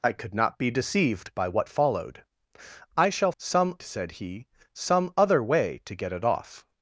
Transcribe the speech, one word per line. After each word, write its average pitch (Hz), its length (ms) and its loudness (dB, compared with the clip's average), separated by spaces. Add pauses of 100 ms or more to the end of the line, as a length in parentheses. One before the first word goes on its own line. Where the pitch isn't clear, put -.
I 120 100 2
could 107 200 -10
not 110 240 0
be 123 140 0
deceived 127 640 0
by 92 120 0
what 92 220 0
followed. 104 540 -2 (760)
"I 185 140 4
shall 185 260 0
some," 180 440 0
said 90 300 -6
he, 98 340 -10 (280)
"some 180 440 0
other 196 260 6
way 107 400 0
to - 100 -12
get 92 200 -6
it 90 100 -6
off." - 420 -2 (160)